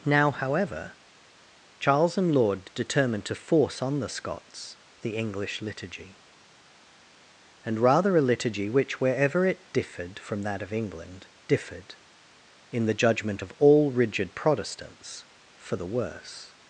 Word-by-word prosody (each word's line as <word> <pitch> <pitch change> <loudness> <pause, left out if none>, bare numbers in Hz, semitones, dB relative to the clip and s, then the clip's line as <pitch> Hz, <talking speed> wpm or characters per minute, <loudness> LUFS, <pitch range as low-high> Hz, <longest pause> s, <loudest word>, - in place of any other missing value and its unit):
Now, 145 0 +5
however, 140 +8 -3 0.9
Charles 160 +6 +3
and 180 -5 +2
Laud 100 -8 +1
determined 120 - 0
to - - -4
force - - +1
on 135 +3 -2
the 130 - -5
Scots - - -10 0.2
the - - -5
English 105 -3 -5
liturgy, 105 -2 -11 1.4
and 110 -1 -3
rather 160 - +5
a 160 - +7
liturgy 115 -5 0
which, 135 +3 0
wherever 140 +7 +2
it 185 -2 -2
differed 90 +3 -5
from 105 -3 -7
that 105 -1 -5
of 100 -2 -10
England, 90 -4 -8 0.2
differed, - - -3 0.8
in 120 -2 -1
the 110 - +2
judgment 105 -2 +1
of 100 - -11
all 145 0 +8
rigid 120 -6 -1
Protestants, - - -3 0.3
for - - -7
the - - -8
worse. - - -7
120 Hz, 135 wpm, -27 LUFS, 105-145 Hz, 1.4 s, all